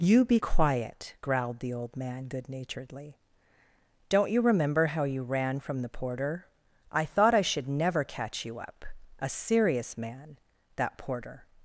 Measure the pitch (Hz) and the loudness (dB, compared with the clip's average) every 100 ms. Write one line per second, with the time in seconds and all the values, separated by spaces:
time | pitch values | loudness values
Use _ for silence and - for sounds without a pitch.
0 | 170 233 247 233 - - 151 131 110 - | 6 6 6 2 6 6 6 2 -4 -12
1 | - - 139 131 120 120 127 120 120 131 | -18 -10 -2 0 0 -6 -6 -6 -8 -8
2 | 127 127 131 131 127 131 131 - 131 131 | -8 -8 -8 -10 -10 -12 -10 -12 -12 -16
3 | 147 - _ _ _ _ _ _ _ _ | -16 -20 _ _ _ _ _ _ _ _
4 | _ 196 208 233 240 208 147 151 160 156 | _ 2 4 2 4 4 4 4 2 2
5 | 143 131 123 135 131 139 - 135 120 - | -2 -2 -2 -2 0 -2 -4 -6 -4 -4
6 | 127 123 143 170 _ _ _ _ _ 156 | -6 -2 -4 -4 _ _ _ _ _ -4
7 | 156 - 220 233 185 - 131 143 170 165 | -2 4 4 4 2 -4 -4 0 0 0
8 | 139 - 110 - 117 117 - _ - - | -4 -6 -8 -8 -10 -10 -14 _ -10 -10
9 | - - 139 - - 226 208 127 117 - | -14 -8 -8 -8 0 2 4 0 -4 -10
10 | 226 131 151 143 _ _ _ - 120 - | -10 -12 -18 -20 _ _ _ -4 -4 -4
11 | - 123 123 127 - _ | -8 -8 -8 -18 -20 _